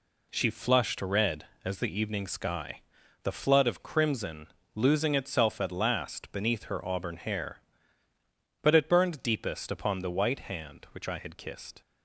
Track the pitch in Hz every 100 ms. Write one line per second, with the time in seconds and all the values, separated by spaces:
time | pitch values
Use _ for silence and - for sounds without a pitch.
0 | _ _ _ - 120 - - 127 117 -
1 | 92 101 101 78 - _ - - 117 98
2 | 107 104 98 - 90 85 73 - _ _
3 | _ _ - - - 139 127 - - 156
4 | 156 131 95 78 76 _ _ 107 127 151
5 | 151 143 127 - 113 - 92 90 113 107
6 | 73 - - 101 107 117 - 95 92 92
7 | 90 80 - 98 78 - _ _ _ _
8 | _ _ _ _ _ _ 156 156 - 175
9 | 185 147 - 110 92 76 - 98 107 95
10 | 90 90 107 135 - 87 76 71 - -
11 | - 90 - - - 71 - - _ _